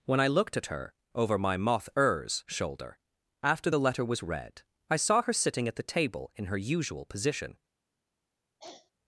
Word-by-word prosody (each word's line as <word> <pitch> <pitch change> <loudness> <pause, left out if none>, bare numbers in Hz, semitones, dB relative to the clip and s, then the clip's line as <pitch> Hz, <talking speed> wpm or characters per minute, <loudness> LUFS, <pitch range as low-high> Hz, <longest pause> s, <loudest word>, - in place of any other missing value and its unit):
When 130 +1 +3
I 135 - +6
looked 140 - +2
at - - -2
her - - -8 0.2
over 115 -3 +2
my 95 -1 +1
moth 110 +2 +1
er's 140 -1 +3
shoulder, 70 - -6 0.5
after 155 +4 +3
the 155 -4 +4
letter 130 -1 +2
was 120 -1 -2
read, 80 -6 -7 0.3
I 160 - +4
saw 215 +9 +5
her 240 0 0
sitting 130 - +2
at 115 - -3
the - - -6
table 160 -6 -2
in 105 -3 -7
her 100 +2 -3
usual 140 - -2
position. 135 +8 -3
125 Hz, 170 wpm, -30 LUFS, 105-150 Hz, 0.5 s, I